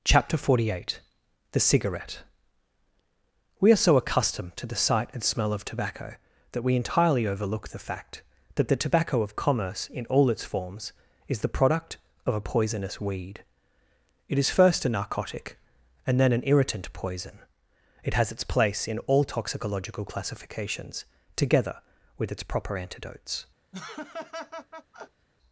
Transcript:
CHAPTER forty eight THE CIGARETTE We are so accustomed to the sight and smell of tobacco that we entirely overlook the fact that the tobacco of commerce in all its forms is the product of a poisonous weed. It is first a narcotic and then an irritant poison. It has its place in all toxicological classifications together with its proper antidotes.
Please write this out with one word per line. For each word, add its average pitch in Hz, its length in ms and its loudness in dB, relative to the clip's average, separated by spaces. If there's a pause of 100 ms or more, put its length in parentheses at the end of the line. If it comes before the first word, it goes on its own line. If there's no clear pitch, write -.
CHAPTER - 320 6
forty 123 320 2
eight 92 320 -4 (520)
THE - 80 0
CIGARETTE - 640 0 (1400)
We 208 120 8
are 214 80 8
so 156 180 6
accustomed - 600 0
to - 80 -8
the 110 100 -6
sight 107 380 0
and 113 100 -6
smell 107 300 0
of 101 100 -6
tobacco 107 520 -8 (380)
that 117 100 -4
we 127 120 2
entirely 127 520 2
overlook 101 420 -2
the - 100 -10
fact - 440 -10 (320)
that 117 120 2
the 139 80 4
tobacco 139 460 2
of 104 140 -4
commerce 104 520 -2
in 120 200 -8
all 131 240 4
its - 120 -4
forms 92 500 -8 (340)
is 117 140 -4
the - 140 -4
product 147 420 2 (280)
of 123 80 0
a 107 80 -2
poisonous 107 580 -2
weed. 98 440 -6 (840)
It 135 120 2
is 139 100 2
first 180 360 4
a 131 40 2
narcotic - 680 -6 (480)
and 127 120 2
then 131 140 6
an 120 140 0
irritant 135 460 2
poison. - 440 -8 (680)
It - 120 -2
has 113 160 2
its - 120 -10
place 107 440 0
in 110 180 -4
all 139 180 4
toxicological 104 840 -4
classifications - 1000 -8 (300)
together 127 440 2 (380)
with 107 140 -4
its 101 100 -10
proper - 340 -4
antidotes. - 680 -10 (2000)